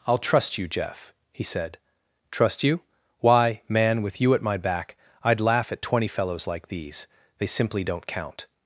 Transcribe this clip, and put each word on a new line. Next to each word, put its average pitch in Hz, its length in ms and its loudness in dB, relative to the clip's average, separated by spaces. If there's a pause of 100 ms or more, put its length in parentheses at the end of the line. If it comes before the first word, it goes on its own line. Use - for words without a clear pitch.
"I'll 120 100 2
trust - 400 2
you, 92 100 -6
Jeff," - 460 -8 (180)
he - 120 -8
said. 82 340 -4 (540)
"Trust - 320 2
you? 151 180 2 (380)
Why, 117 480 4
man, 113 340 2
with 101 180 -6
you 127 140 4
at 127 80 2
my 104 160 -2
back 87 400 -6 (240)
I'd 117 180 2
laugh 113 320 0
at - 120 -8
twenty 117 240 0
fellows 90 400 -4
like 85 220 -8
these. 78 360 -8 (320)
They 104 80 -2
simply 104 380 -2
don't 87 240 -6
count." - 400 -12 (180)